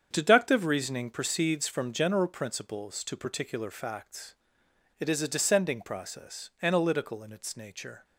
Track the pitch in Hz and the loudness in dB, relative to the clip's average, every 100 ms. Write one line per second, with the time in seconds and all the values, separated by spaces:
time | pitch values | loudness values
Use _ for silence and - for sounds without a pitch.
0 | _ - 156 233 240 254 165 147 127 131 | _ -2 8 8 8 2 4 0 0 -4
1 | 120 - 131 - 160 156 - - 123 117 | -6 -6 -4 0 2 0 -2 -2 -2 2
2 | 165 202 180 - 131 - - 104 104 - | 2 4 2 0 -4 -4 -6 -8 -6 -8
3 | - 117 135 - 139 123 107 - 120 104 | -8 -6 -6 -6 -4 -4 -6 -6 -8 -8
4 | - - - _ _ _ _ _ _ _ | -10 -14 -14 _ _ _ _ _ _ _
5 | 156 151 151 156 - 202 180 120 - 98 | -2 0 0 0 4 4 4 -4 -6 -8
6 | 90 - - - - _ 170 175 165 151 | -8 -14 -14 -16 -16 _ 2 4 4 2
7 | - 110 110 107 - 120 107 - 131 113 | -2 -10 -10 -12 -10 -10 -12 -12 -14 -16
8 | _ | _